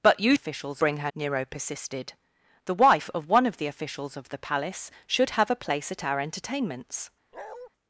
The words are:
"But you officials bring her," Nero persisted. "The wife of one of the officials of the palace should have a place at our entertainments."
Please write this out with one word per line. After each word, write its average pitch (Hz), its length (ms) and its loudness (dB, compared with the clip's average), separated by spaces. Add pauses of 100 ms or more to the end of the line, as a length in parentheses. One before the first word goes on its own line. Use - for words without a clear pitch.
"But - 160 6
you 240 160 6
officials 143 500 -2
bring 147 200 2
her," 147 160 -4
Nero 139 320 -2
persisted. - 720 -10 (500)
"The 185 80 -2
wife 190 400 6
of 156 160 -6
one 240 160 6
of 220 120 -2
the 147 100 -4
officials 143 500 -8
of 135 120 -14
the 139 100 -10
palace - 500 -4 (160)
should - 320 0
have 214 140 4
a 247 120 -2
place 147 280 -4
at - 120 -8
our 139 160 0
entertainments." 165 920 -6 (800)